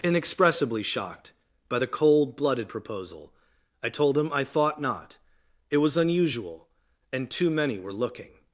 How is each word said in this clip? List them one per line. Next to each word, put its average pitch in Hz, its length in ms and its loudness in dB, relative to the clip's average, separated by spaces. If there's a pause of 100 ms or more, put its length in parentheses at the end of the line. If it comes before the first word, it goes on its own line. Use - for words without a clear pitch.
Inexpressibly 160 760 2
shocked - 520 -6 (360)
by 123 80 -2
the 123 120 0
cold 151 500 4
blooded 131 340 -2
proposal, 92 640 -10 (480)
I 117 60 -6
told 143 300 2
him 151 160 0
I 139 100 0
thought 151 380 0
not; 107 380 -6 (520)
it 143 60 2
was 151 180 4
unusual, 156 720 0 (460)
and 131 180 -4
too 175 180 0
many 147 300 0
were 95 140 -10
looking. 110 380 -6 (220)